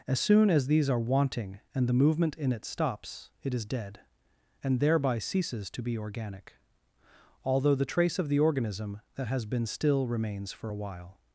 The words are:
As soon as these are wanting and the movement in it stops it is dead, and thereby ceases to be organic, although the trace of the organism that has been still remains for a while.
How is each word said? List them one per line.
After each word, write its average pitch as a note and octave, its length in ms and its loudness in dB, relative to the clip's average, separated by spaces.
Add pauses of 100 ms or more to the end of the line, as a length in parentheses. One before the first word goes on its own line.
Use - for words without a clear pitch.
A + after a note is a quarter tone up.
As C3 120 0
soon G#3+ 300 6
as D3+ 160 4
these D3 240 2
are B2 100 0
wanting A#2 600 -2 (160)
and B2+ 120 2
the B2 60 2
movement D3+ 420 2
in C#3 160 -2
it A2+ 140 -6
stops - 640 -6 (140)
it C3 100 -4
is A#2 120 -4
dead, G#2+ 340 -8 (640)
and C3 160 0
thereby C#3 400 2
ceases A#2 520 -2
to - 120 -8
be A#2 160 -2
organic, G#2 560 -8 (920)
although C3+ 320 4
the C3+ 100 2
trace F3 340 0
of D#3 100 -2
the C#3+ 100 2
organism A2 640 0 (140)
that B2+ 120 -4
has A#2+ 200 -2
been A#2 180 -2
still C#3 420 0
remains G#2+ 460 -4
for - 160 -10
a G#2 80 -4
while. F#2+ 420 -8 (160)